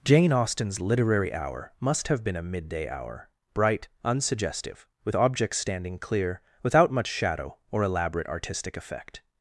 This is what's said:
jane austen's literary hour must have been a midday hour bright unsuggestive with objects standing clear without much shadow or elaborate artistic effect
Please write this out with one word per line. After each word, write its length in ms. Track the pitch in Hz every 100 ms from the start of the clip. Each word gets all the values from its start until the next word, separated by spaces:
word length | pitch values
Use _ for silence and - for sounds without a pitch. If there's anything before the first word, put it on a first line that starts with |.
jane 300 | - 147 175
austen's 480 | 127 113 - 107 95
literary 500 | 92 123 113 107 92
hour 420 | 82 69 65 - _
must 280 | 127 151 -
have 160 | 139
been 120 | 110
a 60 | 87
midday 480 | 85 90 78 82 69
hour 400 | 67 60 58 - _ _
bright 340 | - 107 110 - _
unsuggestive 840 | - 131 135 113 90 - - - _ _
with 120 | -
objects 440 | 104 127 127 110 -
standing 420 | - 92 90 90
clear 420 | - 107 92 90 _ _
without 280 | 123 156 170
much 160 | 131 110
shadow 500 | - 98 80 69 - _
or 120 | 107
elaborate 440 | 101 90 85 85 80
artistic 500 | 82 - 98 92 -
effect 460 | - 65 - - _ _